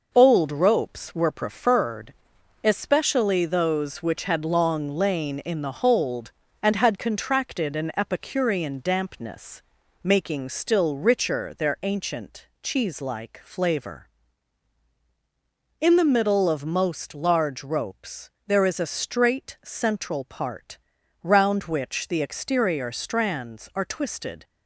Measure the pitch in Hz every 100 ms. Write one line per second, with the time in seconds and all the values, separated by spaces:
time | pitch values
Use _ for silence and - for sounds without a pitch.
0 | _ 247 262 226 151 143 185 214 107 -
1 | - 165 165 - 110 - 240 247 127 110
2 | 110 _ _ _ _ _ 220 208 - 294
3 | 302 269 208 185 170 175 165 151 147 -
4 | 165 160 - 165 156 170 165 156 147 147
5 | 196 175 151 139 - 160 147 - 254 226
6 | 139 123 117 _ _ _ 214 196 233 202
7 | 233 208 - 269 262 - 151 151 160 -
8 | 208 185 - 269 254 190 151 139 175 185
9 | 190 - 113 - - - _ _ _ _
10 | 175 196 - 147 131 - - 220 165 139
11 | 185 247 - 135 92 - 151 - 196 202
12 | - 131 95 - _ _ - 277 214 139
13 | 131 113 113 - - - 180 151 101 73
14 | - _ _ _ _ _ _ _ _ _
15 | _ _ _ _ _ _ _ _ 330 349
16 | 320 247 208 202 185 151 147 175 185 160
17 | - 147 170 170 151 131 139 151 107 -
18 | - - - _ - 202 190 175 165 -
19 | - 247 240 262 - - - - 226 214
20 | - 147 127 - 135 104 - - _ _
21 | _ _ 165 202 196 202 170 156 127 -
22 | - 170 143 - - 262 214 156 123 -
23 | - 233 214 151 120 110 - 190 185 -
24 | 294 - 127 85 - _